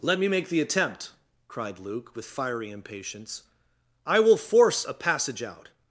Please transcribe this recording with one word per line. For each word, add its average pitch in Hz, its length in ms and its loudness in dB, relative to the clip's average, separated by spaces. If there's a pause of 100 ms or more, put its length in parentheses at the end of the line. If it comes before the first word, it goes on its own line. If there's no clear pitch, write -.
"Let 180 140 2
me 190 100 0
make 185 220 0
the 165 120 2
attempt," 147 500 -2 (360)
cried 104 300 -8
Luke, 101 380 -10
with 110 100 -10
fiery 120 460 -6
impatience. 104 720 -12 (600)
"I 185 160 2
will 220 160 8
force 220 480 4
a 135 120 -8
passage 143 480 -2
out." 87 260 -14 (200)